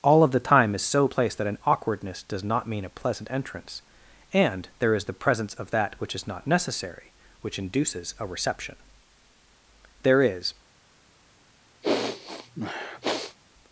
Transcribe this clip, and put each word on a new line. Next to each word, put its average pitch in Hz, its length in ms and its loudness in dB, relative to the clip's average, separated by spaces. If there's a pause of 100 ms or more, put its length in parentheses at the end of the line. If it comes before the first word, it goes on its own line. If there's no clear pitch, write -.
All 156 200 8
of 139 80 4
the 131 80 2
time 120 340 6
is 95 80 -2
so 143 260 2
placed 123 340 0
that 104 80 -2
an 101 180 -4
awkwardness 104 580 -2
does 98 200 -6
not 113 260 -2
mean 104 160 -6
a 90 40 -12
pleasant - 400 -6
entrance - 520 -8 (500)
and 117 460 0
there 113 160 4
is 98 120 0
the - 80 -6
presence 110 420 -2
of - 160 -10
that 107 280 -2
which - 140 -6
is - 140 -8
not 90 180 -10
necessary 139 680 -2 (300)
which - 180 -8
induces 98 580 -2
a 107 100 -8
reception. - 480 -6 (1300)
There 131 180 6
is 92 320 0 (3250)